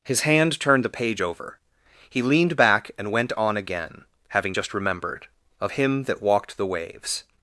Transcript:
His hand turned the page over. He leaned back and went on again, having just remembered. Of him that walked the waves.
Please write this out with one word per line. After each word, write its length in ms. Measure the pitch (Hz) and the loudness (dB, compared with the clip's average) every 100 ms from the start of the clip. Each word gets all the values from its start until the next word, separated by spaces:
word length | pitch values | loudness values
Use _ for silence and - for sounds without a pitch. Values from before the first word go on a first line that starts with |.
His 180 | - 123 | -2 0
hand 380 | 151 156 160 - | 4 4 4 0
turned 260 | 143 135 | 4 4
the 40 | 113 | 2
page 320 | - 117 101 | -2 -4 -2
over. 380 | 90 85 - - _ _ _ _ - | -4 -4 -12 -16 _ _ _ _ -6
He 140 | 131 | -2
leaned 340 | 123 151 170 143 | 2 4 4 4
back 340 | 117 104 - - | 4 4 -2 -10
and 140 | 101 | -4
went 200 | 113 117 | -2 -2
on 220 | - 110 104 | -2 -2 -2
again, 480 | 95 87 78 - _ _ _ | -6 -8 -8 -14 _ _ _
having 260 | 101 95 | -2 0
just 240 | 98 - | -4 -4
remembered. 520 | 104 98 90 90 - - _ _ _ | -4 -2 -4 -6 -10 -16 _ _ _
Of 140 | 101 | -6
him 340 | - 135 135 | 0 0 0
that 180 | 131 98 | -2 -2
walked 360 | 104 101 - - | 2 2 0 -6
the 80 | 98 | -4
waves. 580 | 90 85 - - - - _ | -4 -6 -10 -8 -8 -10 _